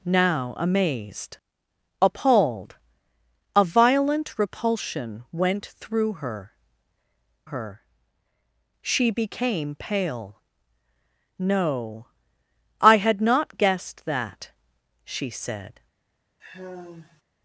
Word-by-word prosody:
Now, 180 -9 +1
amazed, 170 - -2 0.6
appalled, 195 - +3 0.8
a 200 - +8
violent 275 - +3
repulsion 165 - -3
went 185 +4 -1
through 220 -1 -3
her 110 - -9 0.9
her. 105 -1 -10 1.0
She 245 -3 +2
became 215 -8 -3
pale. 140 - -5 1.0
"No. 145 - -2 0.7
I 220 +1 +10
had 220 0 +1
not 245 +7 +1
guessed 190 -3 0
that," 130 - -5 0.5
she - - -6
said. - - -9
185 Hz, 70 wpm, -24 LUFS, -, 1.0 s, I